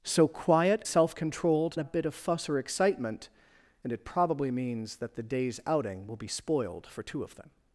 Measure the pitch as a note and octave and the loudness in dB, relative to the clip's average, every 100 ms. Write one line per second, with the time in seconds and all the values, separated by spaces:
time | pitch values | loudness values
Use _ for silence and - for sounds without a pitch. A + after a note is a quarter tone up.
0 | - - D#3 - - D#3+ F3+ A3 - E3 | 0 4 4 4 4 4 6 2 2 4
1 | D#3+ - D#3+ - F3 D#3 E3 E3 C#3 E3 | 4 2 -4 0 2 2 2 -2 -4 -2
2 | D#3 - - E3+ - C#3 - - F#3+ F3+ | -2 -4 -2 -2 0 -2 -2 2 2 2
3 | A#2 A2 - _ _ _ _ _ B2+ A#2 | -6 -6 -14 _ _ _ _ _ -6 -6
4 | - F3+ F3 C#3+ C#3 B2 B2+ A#2 A2 - | -2 0 2 2 0 -2 -2 -4 -6 -8
5 | A#2+ - A#2 C3 B2+ A2+ - D#3 A2 F#2+ | -8 -8 -4 -2 -2 -2 0 0 0 -8
6 | G2+ A2+ A2 - - D3+ G2+ E2+ - - | -10 -10 -8 -8 0 0 0 -6 -12 -12
7 | - D3+ - - - _ _ | -8 -8 -8 -12 -20 _ _